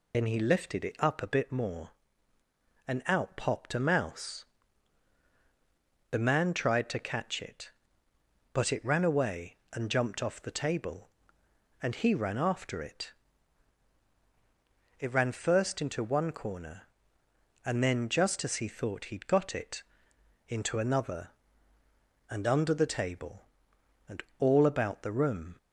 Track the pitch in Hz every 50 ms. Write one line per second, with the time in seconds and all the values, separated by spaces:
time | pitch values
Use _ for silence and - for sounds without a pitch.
0 | _ _ - 120 117 113 113 110 110 120 170 180 - - - 95 92 92 - -
1 | - 156 - - 127 - - 135 123 - 127 127 120 98 85 82 82 - _ _
2 | _ _ _ _ _ _ _ _ _ _ _ _ _ _ _ _ _ - 127 127
3 | - - 185 165 104 - - - - 143 113 - - - - 123 131 151 180 160
4 | 98 82 - - - - - - - _ _ _ _ _ _ _ _ _ _ _
5 | _ _ _ _ _ _ _ _ _ _ _ _ _ _ _ _ _ _ _ _
6 | _ _ - 113 113 123 139 151 175 180 175 - - 131 113 120 120 - - 123
7 | - - - 117 - - - - - - - - - - _ _ _ _ _ _
8 | _ _ _ _ _ _ _ _ _ _ _ 131 120 - 135 - - 117 147 170
9 | 180 175 147 143 131 110 90 87 85 90 - _ _ _ - 113 113 107 110 127
10 | 120 113 98 - 127 107 - - - - - - - 147 175 165 - 87 80 92
11 | - _ _ _ _ _ _ _ _ _ _ _ _ _ _ _ - 123 120 -
12 | - 240 214 135 107 95 101 120 151 190 180 - - - - 85 73 - - _
13 | - - - _ _ _ _ _ _ _ _ _ _ _ _ _ _ _ _ _
14 | _ _ _ _ _ _ _ _ _ _ _ _ _ _ _ _ _ _ _ _
15 | 143 123 123 131 127 127 123 - - 165 175 190 190 - - - 156 135 - -
16 | 117 107 131 147 160 165 151 - - - 95 90 82 78 82 98 - _ _ _
17 | _ _ _ _ _ _ _ _ _ _ _ _ _ 127 123 120 127 131 127 120
18 | 120 113 - 160 180 185 - - - 110 - - 113 104 - - - 113 98 -
19 | - - 104 95 - - 185 190 - - - - - _ - - - _ _ _
20 | _ _ _ _ _ _ _ _ _ _ 120 110 107 - - 110 110 123 135 139
21 | 120 - 90 82 90 - _ _ _ _ _ _ _ _ _ _ _ _ _ _
22 | _ _ _ _ _ _ 110 104 98 117 127 147 156 151 160 - 117 - - -
23 | 98 90 87 - 78 - - 98 - _ _ _ _ _ _ _ _ _ _ _
24 | _ - 104 - - _ _ _ 139 131 135 143 147 147 139 135 113 101 95 -
25 | - 104 104 120 151 147 113 87 80 87 87 - _ _